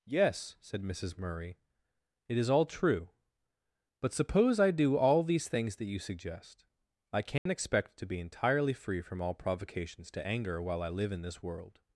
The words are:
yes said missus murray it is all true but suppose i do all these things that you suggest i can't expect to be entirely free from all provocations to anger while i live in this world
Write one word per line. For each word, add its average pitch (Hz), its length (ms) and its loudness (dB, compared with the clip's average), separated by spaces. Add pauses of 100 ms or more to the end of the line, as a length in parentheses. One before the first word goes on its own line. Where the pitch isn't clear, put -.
yes 151 540 0
said - 220 -6
missus 92 360 -4
murray 87 400 -8 (680)
it 117 100 -2
is 120 120 2
all 151 160 6
true 113 440 0 (920)
but 127 120 0
suppose 214 460 4
i 196 120 6
do 143 260 4
all 135 240 6
these 165 260 0
things 113 280 -2
that 113 100 -6
you 101 140 -4
suggest - 680 -10 (480)
i 104 80 2
can't 143 300 -4
expect - 460 0
to - 80 -8
be 95 140 -4
entirely 131 540 2
free 95 280 -4
from 90 200 -8
all 90 140 -2
provocations 90 760 -4
to 92 160 -8
anger 98 340 -4
while 87 200 -2
i 85 80 -4
live 101 220 -2
in 90 100 -6
this 87 220 -10
world 85 380 -10 (140)